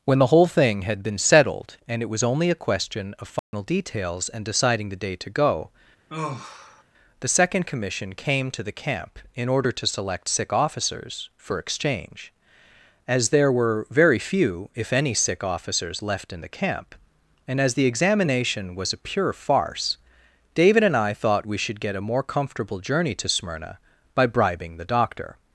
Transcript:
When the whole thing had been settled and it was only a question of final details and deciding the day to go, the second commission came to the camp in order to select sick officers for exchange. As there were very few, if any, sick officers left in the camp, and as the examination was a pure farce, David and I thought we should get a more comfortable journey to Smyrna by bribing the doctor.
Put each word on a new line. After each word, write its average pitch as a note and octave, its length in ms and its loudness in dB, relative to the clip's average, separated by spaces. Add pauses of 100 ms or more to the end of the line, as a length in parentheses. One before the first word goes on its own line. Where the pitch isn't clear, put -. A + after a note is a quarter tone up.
When C3+ 160 4
the C3 80 6
whole E3+ 200 8
thing A#2 340 2
had G2 220 -4
been G#2 160 -4
settled - 580 4 (100)
and A#2 140 -4
it A2 80 -4
was A2 140 -2
only D3 260 2
a E3+ 160 -2
question G2+ 540 -2
of - 80 -14
final - 340 -8
details G2 680 -4
and A2 140 -8
deciding G#2+ 460 0
the F#2+ 60 -8
day F#2 220 -6
to - 120 -12
go, G#2+ 400 0 (1500)
the C3 60 -6
second F3+ 380 2
commission G2 480 -6
came C3+ 380 -2
to - 120 -10
the G2 80 -8
camp F#2+ 460 -8 (180)
in B2 140 -4
order C3 220 2
to - 160 -6
select F#2+ 420 -4
sick - 240 -2
officers - 840 -2
for - 220 -6
exchange. - 760 -6 (760)
As B2 220 2
there C#3+ 220 6
were A#2 380 2
very C#3 300 6
few, G#2+ 560 -2
if A2+ 180 -4
any, C3+ 200 2
sick - 300 -2
officers F2+ 600 -4
left G2+ 280 -4
in E2+ 100 -10
the E2 80 -12
camp, - 460 -6 (520)
and C3 120 -2
as C3+ 140 2
the C3+ 140 4
examination B2+ 880 0
was F#2 180 -4
a - 40 -6
pure E3+ 360 -4
farce, - 640 0 (560)
David G#3 300 6
and F#3 120 4
I G#2 180 2
thought G#2 340 0
we G#2 100 -4
should G#2+ 240 -6
get G2+ 140 -4
a F#2+ 60 -6
more A#2 220 -2
comfortable B2 560 -4
journey C#3+ 360 -2
to - 140 -4
Smyrna E2+ 500 -6 (340)
by B2+ 140 4
bribing F2 500 0
the E2 80 -10
doctor. G#2 520 -2 (180)